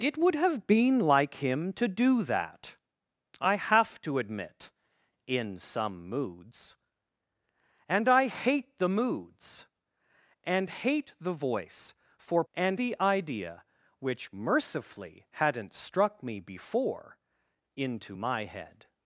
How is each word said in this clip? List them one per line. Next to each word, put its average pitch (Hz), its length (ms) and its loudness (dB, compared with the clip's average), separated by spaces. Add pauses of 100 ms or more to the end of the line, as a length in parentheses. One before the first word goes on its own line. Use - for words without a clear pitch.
It 277 160 -2
would 339 160 4
have 311 320 0
been 247 340 4
like 143 360 4
him 143 380 -2
to 240 140 0
do 233 360 2
that, 87 520 -4 (640)
I 190 160 2
have 214 460 2
to 143 160 -2
admit 104 540 -6 (560)
in 113 320 -2
some 92 500 -4
moods. 101 680 -8 (1120)
And 208 220 4
I 262 180 6
hate 262 520 0
the 180 100 2
moods, 190 760 -2 (760)
and 180 280 0
hate 285 480 -4
the 180 140 -4
voice 123 600 -4 (240)
for 170 260 0 (100)
and 190 280 0
the 247 240 -2
idea 147 640 -2 (340)
which 131 340 -6
mercifully 107 1000 -4
hadn't 123 420 -2
struck - 500 -2
me 113 160 -6
before 101 800 -6 (560)
into 123 400 -6
my 110 320 -4
head. 85 400 -16 (200)